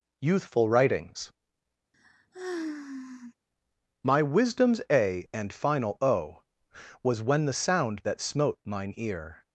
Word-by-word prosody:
Youthful 145 Hz, -, +1 dB
Writings. 125 Hz, +3 st, +2 dB, 2.7 s
My 135 Hz, +4 st, +4 dB
wisdom's 235 Hz, -, +3 dB
A 90 Hz, -2 st, +2 dB
and 105 Hz, -3 st, -6 dB
final 140 Hz, -9 st, -1 dB
O 135 Hz, -, 0 dB, 0.6 s
Was 125 Hz, -3 st, 0 dB
when 145 Hz, +6 st, +2 dB
the 135 Hz, -, -1 dB
sound 135 Hz, -, 0 dB
that -, -, -4 dB
smote 145 Hz, 0 st, -1 dB
mine 100 Hz, -1 st, -7 dB
ear. 85 Hz, -9 st, -8 dB
130 Hz, 100 wpm, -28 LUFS, 105-150 Hz, 2.7 s, My